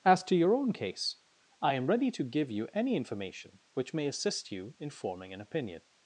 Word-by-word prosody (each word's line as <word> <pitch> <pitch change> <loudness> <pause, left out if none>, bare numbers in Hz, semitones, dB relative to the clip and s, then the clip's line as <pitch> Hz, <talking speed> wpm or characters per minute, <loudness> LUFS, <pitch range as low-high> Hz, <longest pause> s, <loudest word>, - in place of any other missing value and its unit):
As 185 -1 +8
to 185 - +3
your 175 +5 +7
own 255 -4 +2
case, - - -2 0.4
I 135 - +4
am 130 -1 -1
ready 240 - +4
to 235 - -2
give 150 +2 0
you 110 +1 -3
any 225 +4 +2
information 100 - -6
which 130 +3 -3
may 155 -3 0
assist 165 +9 -1
you 100 +3 -9
in 150 - -7
forming 95 -9 -7
an 95 +2 -10
opinion. 105 - -5
145 Hz, 210 wpm, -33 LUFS, -, 0.4 s, As